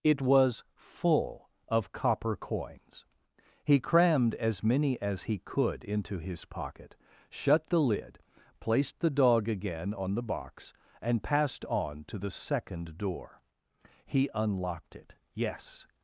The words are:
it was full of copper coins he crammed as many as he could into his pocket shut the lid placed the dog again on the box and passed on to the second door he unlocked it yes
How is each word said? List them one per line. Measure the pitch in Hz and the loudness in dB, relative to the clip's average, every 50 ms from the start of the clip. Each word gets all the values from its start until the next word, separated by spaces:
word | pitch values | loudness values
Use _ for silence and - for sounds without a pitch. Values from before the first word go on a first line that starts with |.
| - | 4
it | 156 151 - | 4 2 4
was | 135 127 135 135 131 127 120 - - _ _ | 4 6 6 6 6 4 2 -4 -14 _ _
full | _ - - - - - 175 160 123 73 62 55 - - _ _ _ _ | _ -20 -20 -12 -2 2 2 4 4 2 -2 -8 -14 -18 _ _ _ _
of | - 113 113 110 - | 0 0 0 0 -2
copper | - - - 123 110 - - 113 107 | -10 -2 0 0 0 0 0 -4 -4
coins | - - - 117 92 71 58 69 - _ _ - - - _ _ _ _ _ _ _ _ _ _ _ _ | -4 -4 -4 -4 -4 -4 -6 -12 -20 _ _ -20 -20 -20 _ _ _ _ _ _ _ _ _ _ _ _
he | - 143 135 | 2 2 2
crammed | - - - 170 175 175 160 135 123 117 - | 4 4 4 6 6 6 4 4 2 2 0
as | - 117 113 107 - - | 0 -2 -2 -2 0 2
many | 110 123 143 151 139 127 - | 2 2 4 2 0 0 -2
as | 104 101 98 92 - | -2 -4 -4 -4 -2
he | - 107 | -4 -4
could | 95 _ - - 139 131 101 76 69 - | -4 _ -4 0 0 0 0 0 -4 -6
into | 101 104 104 98 - 104 | -4 -2 -2 -2 -2 -6
his | 87 78 92 87 80 - | -6 -4 -6 -8 -8 -10
pocket | _ - 90 73 71 - - 76 - - _ _ _ _ _ _ _ | _ -8 -6 -6 -6 -8 -12 -18 -20 -20 _ _ _ _ _ _ _
shut | - - - 135 147 156 _ | -16 -4 2 2 2 2 _
the | _ 175 170 | _ 0 2
lid | 151 123 107 82 - - - - _ _ _ - - _ _ _ | 2 2 2 0 -2 -10 -20 -20 _ _ _ -20 -20 _ _ _
placed | - 110 113 127 143 - - _ | -2 0 2 2 0 -2 -4 _
the | - 160 | -2 0
dog | 139 139 135 123 120 113 107 | 2 4 6 6 6 4 2
again | 110 110 95 92 98 82 80 85 98 107 | 0 -2 -2 -2 -4 -4 -2 -4 -4 -4
on | - 95 95 98 | -4 -2 -2 -2
the | 117 120 | -4 -2
box | 110 95 73 67 69 _ - - - _ _ _ _ _ - | -4 -4 -6 -6 -10 _ -18 -20 -20 _ _ _ _ _ -6
and | - 120 120 110 - | -2 0 0 0 0
passed | - 147 147 151 139 - - - | 0 0 2 2 0 -2 -8 -6
on | - 123 104 85 76 73 76 78 | -2 -2 -2 -2 -2 -6 -10 -10
to | - - | -8 -8
the | - 95 101 | -6 -6 -6
second | - - - - 147 123 - - 98 82 85 82 78 | -6 -8 -6 -4 -4 -4 -2 -6 -8 -8 -6 -8 -6
door | 85 101 98 87 71 62 - - - _ _ _ _ _ _ _ _ _ - _ _ _ | -4 -4 -4 -4 -4 -8 -14 -20 -20 _ _ _ _ _ _ _ _ _ -20 _ _ _
he | - - 135 131 135 - | -2 0 0 0 0 0
unlocked | 110 110 107 98 92 90 90 85 85 _ _ - | 0 0 0 0 0 -2 -4 -4 -6 _ _ -20
it | - 78 - - _ _ _ _ | -20 -20 -20 -20 _ _ _ _
yes | 107 117 107 - - - - - - - _ _ _ | -4 -4 -4 -4 -8 -14 -16 -16 -18 -20 _ _ _